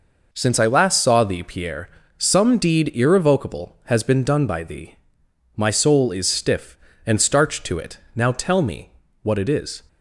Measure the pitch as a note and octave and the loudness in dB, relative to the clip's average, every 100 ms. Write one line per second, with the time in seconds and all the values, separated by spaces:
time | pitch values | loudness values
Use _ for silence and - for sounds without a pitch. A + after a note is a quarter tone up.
0 | _ _ _ - C3 A#2+ A2 C#3 F#3 - | _ _ _ -4 -2 2 2 4 2 2
1 | - A#2 G#2 F2 F2 F#2 F2 D2 F2 - | 2 2 2 -2 -8 -10 -8 -10 -14 -20
2 | _ _ - F3+ A3 A#3 E3+ D#3+ D#3 A#2 | _ _ 0 2 4 2 2 0 -2 0
3 | C3 F#3+ D3+ C#3 - - F2 _ - A#2 | 2 4 4 2 -2 -12 -12 _ -2 -2
4 | - C3 B2+ D3 C#3 E2 E2 C#2+ - _ | 2 0 2 0 -2 -4 -8 -12 -14 _
5 | _ _ _ _ _ - G#2+ G2+ D3 C#3+ | _ _ _ _ _ -4 -2 0 2 4
6 | B2 F#2 F2+ - - G2 - - - _ | 2 -2 -4 -2 -2 -2 -4 -20 -20 _
7 | - G#2+ - C#3 D3+ - - E2+ - - | -2 0 2 2 0 -4 -8 -8 -8 -18
8 | _ A#2 B2 B2+ - F#3 B2+ C2 - _ | _ -2 -2 -2 -2 0 0 -6 -16 _
9 | _ _ G#2+ G2+ G2 C#3+ - - _ _ | _ _ -2 -2 0 -2 -4 -16 _ _